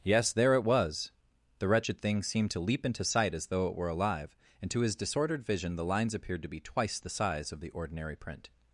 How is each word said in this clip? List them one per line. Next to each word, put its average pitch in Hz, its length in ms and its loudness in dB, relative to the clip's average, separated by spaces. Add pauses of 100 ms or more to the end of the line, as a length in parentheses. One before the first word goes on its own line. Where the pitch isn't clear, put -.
Yes 110 300 4
there 127 220 6
it 127 80 2
was. 107 480 2 (480)
The 98 80 0
wretched 95 340 2
thing 104 220 0
seemed 110 280 0
to - 80 -2
leap 101 260 0
into 117 180 -2
sight 110 300 2
as 80 140 -6
though 92 200 2
it 90 80 -2
were 87 140 -2
alive, 85 460 -2 (260)
and 95 100 -6
to 120 80 0
his 113 160 0
disordered 147 480 -2
vision 90 320 -2
the 85 100 -2
lines 110 300 0
appeared 90 260 -6
to 80 60 -10
be 78 120 -8
twice - 400 -4
the 90 100 -12
size 85 420 -2
of 76 100 -12
the 82 100 -10
ordinary 80 460 -6
print. - 340 -14 (240)